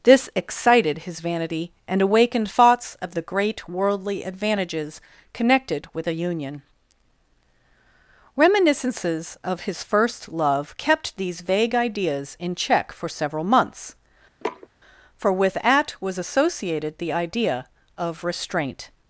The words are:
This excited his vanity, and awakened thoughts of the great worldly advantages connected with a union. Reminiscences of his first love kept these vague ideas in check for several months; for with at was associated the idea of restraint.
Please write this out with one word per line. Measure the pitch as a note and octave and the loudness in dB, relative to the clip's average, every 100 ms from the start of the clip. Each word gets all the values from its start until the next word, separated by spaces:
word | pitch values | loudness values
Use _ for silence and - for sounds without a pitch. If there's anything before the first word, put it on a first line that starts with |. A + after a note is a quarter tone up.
This | - C4 - | 8 8 6
excited | - - - A#3+ A#3+ D#3+ D3+ | -6 -6 0 4 4 4 -2
his | F#3 E3 | -8 -8
vanity, | E3+ E3+ E3 D#3+ E3+ _ - | -6 -4 -4 -6 -8 _ -4
and | F#3+ | 0
awakened | F#3+ A3 A#3+ A#3+ G#3+ | 4 4 4 2 -2
thoughts | - A#3+ A#3+ - - | 6 6 6 -2 -12
of | F3 E3+ | -8 -6
the | |
great | E3 F#3+ G#3 G#3+ - | -4 -2 -2 -4 -8
worldly | F3 G3 G3+ F#3+ G3 | -2 0 0 -4 -6
advantages | F#3 F#3 G#3 G#3 F3+ D#3+ D3+ - _ - _ | -8 -6 -2 -2 -2 -4 -6 -12 _ -20 _
connected | - A#3 C4 C4 D3 - | -2 2 2 0 -6 -4
with | D#3+ E3 | -6 -4
a | |
union. | E3 F3 E3+ C#3 D3 _ _ _ _ _ _ _ _ _ _ _ _ _ _ _ _ _ - | -2 -4 -4 -6 -10 _ _ _ _ _ _ _ _ _ _ _ _ _ _ _ _ _ 4
Reminiscences | E4 G#4 E4+ C#4+ B3+ - F3 D#3+ E3 - | 4 6 4 4 -2 -2 -2 -2 -6 -10
of | - F3+ | -6 -4
his | - F3 | -6 -8
first | - G#3 A3+ - - | 0 2 2 -2 -10
love | E3 D3+ C#3 D3 - | -2 0 0 -2 -6
kept | - D#4 - - | 0 0 0 -6
these | F#3 E3+ | -6 -6
vague | F3 F#3+ A#3 A#3+ | -2 0 2 0
ideas | A#3+ G#3 F3 C#3 C#3+ - | -2 -2 -2 -2 -6 -8
in | F3 | -8
check | F3 - G#3 - | -6 2 2 0
for | - E3 | -8 -10
several | - D3 D#3 | -4 -4 -2
months; | F3 B3 A#2 - - - _ _ _ _ - - - _ _ - _ | 2 4 2 -6 -20 -20 _ _ _ _ -8 -8 -20 _ _ -20 _
for | _ G#3 | _ 0
with | F#3 F#3+ - | 2 0 2
at | - C4+ D#4 - | 2 2 0 -6
was | F#3+ F#3 | -6 -6
associated | E3+ C4+ D#4+ - F#3 D#3 D#3 D#3 | -2 0 0 -2 -4 -4 -4 -6
the | E3+ | -4
idea | E3 E3+ A#3 G#3 B2 C3 _ _ - | -2 -2 -2 -2 -2 -6 _ _ -8
of | F3 E3 | -8 -4
restraint. | F3 E3+ - F3+ C#3 - - _ | -6 -6 -4 -4 -4 -8 -18 _